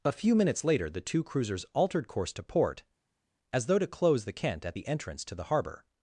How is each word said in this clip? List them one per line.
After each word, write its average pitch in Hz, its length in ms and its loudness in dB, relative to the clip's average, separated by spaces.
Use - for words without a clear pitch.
A 143 80 4
few 220 220 2
minutes 196 300 4
later 143 260 2
the 87 120 -6
two 160 220 0
cruisers 104 400 -2
altered 165 340 0
course - 260 -4
to - 80 -10
port, 92 420 0
as 127 160 -2
though 190 120 4
to 185 80 0
close 156 360 2
the 104 80 -6
Kent 92 340 -4
at 87 120 -6
the - 140 -10
entrance 139 380 -6
to - 100 -12
the 85 80 -8
harbor. - 420 -2